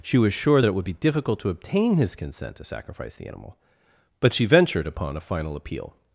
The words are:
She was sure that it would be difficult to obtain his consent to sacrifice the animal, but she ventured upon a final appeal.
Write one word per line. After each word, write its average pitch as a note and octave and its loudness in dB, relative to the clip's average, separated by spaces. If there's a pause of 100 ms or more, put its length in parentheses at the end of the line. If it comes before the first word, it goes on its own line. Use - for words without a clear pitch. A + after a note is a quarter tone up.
She - 0
was G#2+ 4
sure D3 4
that A#2+ 4
it F#2+ 2
would F#2+ -2
be F#2+ -6
difficult C#3+ -2
to G#2+ -2
obtain G3 0
his A#2+ 2
consent C#2+ -10
to - -18
sacrifice - -12
the - -14
animal, - -16 (640)
but A#2+ 4
she A#2+ 2
ventured G#2 4
upon D2+ -6
a D#2+ -8
final D#2 -4
appeal. - -12 (180)